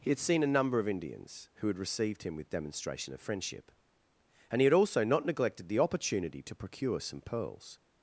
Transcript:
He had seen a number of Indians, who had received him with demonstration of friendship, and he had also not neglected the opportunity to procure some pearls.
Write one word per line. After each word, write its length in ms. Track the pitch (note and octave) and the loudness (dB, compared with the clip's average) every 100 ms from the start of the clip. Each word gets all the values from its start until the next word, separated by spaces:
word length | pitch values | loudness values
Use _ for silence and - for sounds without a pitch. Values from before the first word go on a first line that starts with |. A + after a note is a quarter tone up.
He 80 | - | 0
had 100 | C#3 | 0
seen 220 | - E3 | 2 4
a 60 | D3 | 6
number 320 | C#3 C3+ A#2+ | 4 4 2
of 80 | G#2 | 2
Indians, 600 | F#2+ D#2+ G#1+ G1+ - - | -2 -4 -10 -14 -18 -20
who 120 | - G#2+ | -4 -2
had 100 | F#2 | -2
received 460 | F#2 - A2 G#2 | -4 -2 -2 -2
him 120 | F#2 | -6
with 140 | D#2 D2 | -8 -6
demonstration 640 | F2 D2+ - - C#2 - | -6 -6 -6 -8 -6 -8
of 80 | C2 | -10
friendship, 540 | - G2+ - - - _ _ _ _ _ _ _ _ | -6 -6 -6 -10 -18 _ _ _ _ _ _ _ _
and 120 | A#2+ | 4
he 40 | |
had 80 | C3+ | 6
also 300 | E3+ G#3 C3 | 8 6 2
not 240 | G#2+ C#3+ D3 | 4 2 2
neglected 400 | C#3 A#2 - F2+ | 0 -2 -2 -2
the 140 | G#2+ | 2
opportunity 600 | E3+ F3 - G#2 E2 C#2 | 2 0 -2 -2 -2 -8
to 140 | - | -14
procure 460 | - G2 - C3 E2 | -12 -12 -6 -2 -2
some 200 | - C#2+ | -6 -12
pearls. 600 | - A#2 D#2 G1+ - - _ _ | -6 -6 -6 -8 -18 -20 _ _